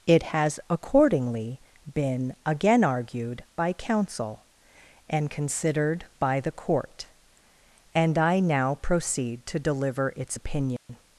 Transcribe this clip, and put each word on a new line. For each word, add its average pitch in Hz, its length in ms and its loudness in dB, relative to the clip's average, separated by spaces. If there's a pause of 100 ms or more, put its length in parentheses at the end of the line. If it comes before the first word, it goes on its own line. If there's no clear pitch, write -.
It 165 160 6
has 151 360 -2 (100)
accordingly 131 880 2 (320)
been 131 420 -2 (120)
again 196 380 4
argued 123 600 -4 (120)
by 170 180 0
counsel, 185 680 -4 (680)
and 151 200 0
considered 151 760 -2 (140)
by 135 200 0
the 147 120 -4
court; - 560 -4 (880)
and 165 200 2
I 165 240 4
now 143 360 2
proceed 127 720 -2
to 170 100 -6
deliver 135 580 -2
its - 220 -8
opinion. 131 600 -4 (220)